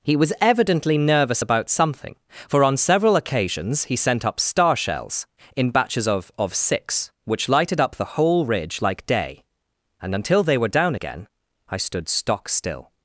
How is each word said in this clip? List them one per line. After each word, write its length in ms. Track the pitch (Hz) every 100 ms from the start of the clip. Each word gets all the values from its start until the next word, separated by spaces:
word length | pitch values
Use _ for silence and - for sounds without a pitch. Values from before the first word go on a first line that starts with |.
He 120 | -
was 180 | 147 156 -
evidently 560 | 220 240 196 170 156 151
nervous 460 | 147 151 131 120
about 280 | - 113 -
something, 460 | - 160 135 - - _ - -
for 160 | 143
on 140 | 135 135
several 400 | - 190 220 185
occasions 680 | - 127 92 - 90 147
he 120 | - 127
sent 280 | - 120
up 140 | 113 -
star 380 | - - 170 131
shells, 500 | - 71 53 - - _ - -
in 140 | 127
batches 360 | 131 - 127 110
of 240 | 98 - -
of 160 | 98
six, 560 | - - - - - - _
which 240 | - 107 -
lighted 320 | 139 170 156
up 160 | 135 -
the 160 | 98
whole 320 | - 160 175
ridge 360 | 131 104 80 -
like 260 | 101 95 -
day, 360 | 117 69 69 _ _ _ _ _ _
and 140 | 92
until 280 | 98 110 190
they 140 | 160 131
were 180 | 113
down 200 | 143 175
again 360 | 120 76 78 104 _ _ _ _
I 80 | 95
stood 300 | - 92 82
stock 400 | - - 104 -
still. 420 | - - 67 - _